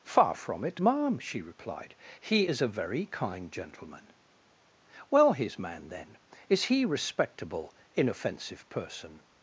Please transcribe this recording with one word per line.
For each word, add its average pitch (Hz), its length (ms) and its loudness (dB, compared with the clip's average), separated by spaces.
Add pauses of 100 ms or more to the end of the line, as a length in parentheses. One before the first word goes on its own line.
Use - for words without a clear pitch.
"Far 127 320 6
from 87 280 -6
it, 170 180 -4
ma'am," 254 400 2
she - 220 -8
replied; - 540 -12 (260)
"he 208 280 2
is 147 160 0
a 127 60 4
very 104 380 -2
kind 92 460 -6
gentleman." 78 640 -14 (960)
"Well, 294 220 8
his 123 260 -2
man, 82 300 -10
then; 82 300 -14 (300)
is 190 180 2
he 262 200 2
respectable, 92 880 -4 (200)
inoffensive - 760 -2
person?" 80 540 -10 (180)